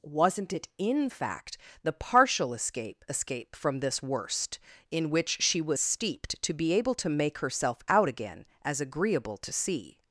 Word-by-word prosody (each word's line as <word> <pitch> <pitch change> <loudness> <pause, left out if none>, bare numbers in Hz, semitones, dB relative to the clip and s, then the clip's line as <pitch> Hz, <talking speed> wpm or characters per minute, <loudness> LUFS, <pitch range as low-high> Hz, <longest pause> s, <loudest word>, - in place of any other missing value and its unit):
Wasn't 175 +6 +2
it 170 -4 -5
in 255 +7 +1
fact 465 - -6 0.3
the - - 0
partial 250 - +5
escape 110 -2 -5
escape 130 -4 -4
from 140 -3 -2
this 135 -2 0
"worst" 135 -1 -2 0.3
in 160 -1 -1
which 165 +1 +1
she 170 - +5
was 155 -4 0
steeped 220 +10 0
to 175 - +1
be 165 +1 0
able 245 +5 +3
to 185 - -2
make 150 0 0
herself - - -1
out - - +7
again - - -7 0.2
as 145 +1 -2
agreeable 145 - -1
to - - -9
see? - - -2
155 Hz, 165 wpm, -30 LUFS, 135-195 Hz, 0.3 s, out